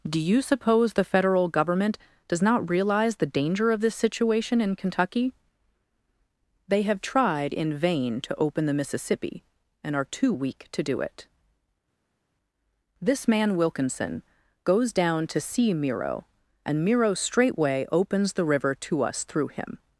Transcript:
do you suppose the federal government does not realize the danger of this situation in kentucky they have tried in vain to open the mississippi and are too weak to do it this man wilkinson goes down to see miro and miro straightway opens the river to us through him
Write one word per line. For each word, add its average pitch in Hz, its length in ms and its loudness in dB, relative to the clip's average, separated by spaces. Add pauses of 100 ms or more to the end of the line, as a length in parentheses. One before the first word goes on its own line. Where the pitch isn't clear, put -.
do 160 120 -2
you 185 220 2
suppose 226 520 2
the 196 100 2
federal 185 440 2
government 175 500 0 (300)
does 170 140 -2
not 208 280 2
realize 208 480 0
the 147 140 -2
danger 190 400 0
of 220 100 0
this 220 140 0
situation 226 680 0
in 196 160 0
kentucky 196 560 -2 (1300)
they 202 180 2
have 202 180 -2
tried 160 520 0
in 156 240 -2
vain 139 440 0
to - 140 -6
open 156 320 0
the 143 60 0
mississippi - 680 -4 (400)
and 147 140 -4
are 139 80 0
too - 280 -2
weak 135 420 -6
to 170 100 -4
do 139 180 -2
it - 260 -8 (1700)
this 247 260 0
man 214 300 2
wilkinson 135 680 -2 (400)
goes 220 300 2
down 165 340 2
to - 140 -4
see 233 320 0
miro 113 520 -4 (400)
and 156 200 -2
miro 220 300 2
straightway 156 760 0
opens 196 420 0
the 180 120 -2
river 139 300 0
to 143 280 -4
us - 220 -4
through - 240 -4
him - 300 -10 (220)